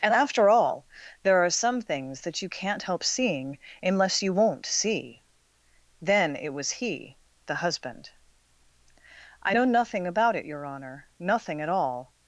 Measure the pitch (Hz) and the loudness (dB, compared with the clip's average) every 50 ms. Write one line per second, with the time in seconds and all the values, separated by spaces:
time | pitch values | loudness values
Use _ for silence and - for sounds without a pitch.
0 | - 214 220 233 285 269 - 247 208 196 220 240 175 135 - 131 - _ - - | 4 4 4 4 4 2 4 4 6 6 6 6 4 2 0 -4 -12 _ -20 -20
1 | - - - _ _ 190 190 180 175 175 170 - - 240 247 247 220 - 160 139 | -20 -20 -20 _ _ 4 4 6 4 4 2 0 0 0 0 -2 -4 -4 -4 -4
2 | 131 131 135 - - 175 156 - 190 180 - - 185 196 208 - - - 180 170 | -4 -8 -12 -8 -10 -8 -8 -6 -8 -8 -10 -6 -4 -4 -4 -4 -2 -4 -4 -2
3 | - - - - 254 226 165 131 131 135 143 - - - - - - 185 196 190 | -2 -4 -2 0 0 0 0 -2 -6 -8 -10 -12 -16 -20 -18 -4 0 0 2 4
4 | 190 190 - - 202 190 180 190 220 214 147 - - - - - - 214 220 143 | 2 2 2 0 0 2 4 4 4 4 2 -2 -6 -4 -2 -2 0 0 -2 -2
5 | - 120 - _ _ _ _ _ _ _ _ _ _ _ _ _ _ _ _ _ | -4 -10 -16 _ _ _ _ _ _ _ _ _ _ _ _ _ _ _ _ _
6 | 165 165 202 208 185 156 139 - - 151 135 143 139 - - - 247 226 160 120 | 0 2 4 4 4 2 0 -4 -6 -6 -6 -4 -6 -6 -6 -4 -4 -4 -4 -6
7 | - 139 - _ _ _ _ _ _ - 147 - 165 175 160 - - 127 120 - | -10 -16 -20 _ _ _ _ _ _ -6 -6 -2 -2 -2 -2 -4 -8 -12 -14 -14
8 | 156 - _ _ _ _ _ _ _ _ _ _ _ _ _ _ _ _ _ _ | -20 -20 _ _ _ _ _ _ _ _ _ _ _ _ _ _ _ _ _ _
9 | _ - - - - - - _ - - 233 233 254 254 233 233 233 - - 202 | _ -20 -20 -20 -20 -20 -20 _ -4 0 2 2 2 4 4 2 0 0 -4 -4
10 | 175 180 175 214 226 233 208 151 - 151 151 147 143 143 139 135 135 131 131 143 | -4 -2 0 2 2 2 2 -2 -6 -8 -10 -10 -10 -12 -12 -12 -14 -14 -16 -16
11 | - _ _ _ 175 185 220 226 - - 156 151 151 156 185 190 156 131 123 123 | -20 _ _ _ -2 -2 -2 -2 -2 -6 -8 -6 -2 -2 0 0 0 -2 -4 -6
12 | 131 _ _ _ _ | -12 _ _ _ _